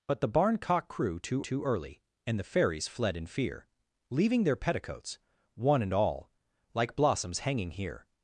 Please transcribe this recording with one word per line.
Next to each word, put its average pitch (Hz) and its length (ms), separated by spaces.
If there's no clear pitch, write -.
But 139 140
the 135 60
barn 185 300
cock 175 300
crew 92 320
too 131 260
too 131 260
early, 80 380
And 117 120
the 98 60
Fairies 92 440
fled 101 280
in 82 100
fear, - 400
Leaving 220 340
their 139 120
petticoats, - 640
one 127 280
and 95 120
all, 92 360
Like 117 220
blossoms 107 440
hanging 113 320
here. 87 340